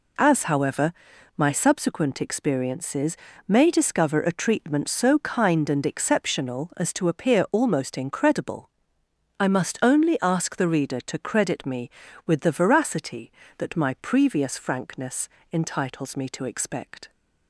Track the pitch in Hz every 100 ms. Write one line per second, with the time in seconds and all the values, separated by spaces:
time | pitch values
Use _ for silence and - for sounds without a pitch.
0 | _ - 269 277 - 143 139 - 151 -
1 | - - _ - 143 143 269 302 - -
2 | 147 - 147 - 151 131 127 127 - 143
3 | 147 - - - - 214 330 339 - -
4 | 160 - 170 - - 220 - 147 - -
5 | 247 294 - - 202 165 147 143 143 -
6 | - 196 - - 127 123 160 - 170 -
7 | 175 165 262 220 - 208 254 147 131 -
8 | 135 - - - - 104 - _ _ _
9 | _ _ _ _ 196 196 170 - 240 302
10 | 320 320 180 185 - - 180 160 139 127
11 | - 113 - 220 202 - 139 127 120 -
12 | - - - 156 175 - 180 302 - 165
13 | - 120 113 _ - - - 170 139 127
14 | - - 285 151 135 - - 127 - -
15 | 127 - - _ _ 165 160 - 135 -
16 | 135 143 131 - 127 - - 131 - -
17 | - _ _ _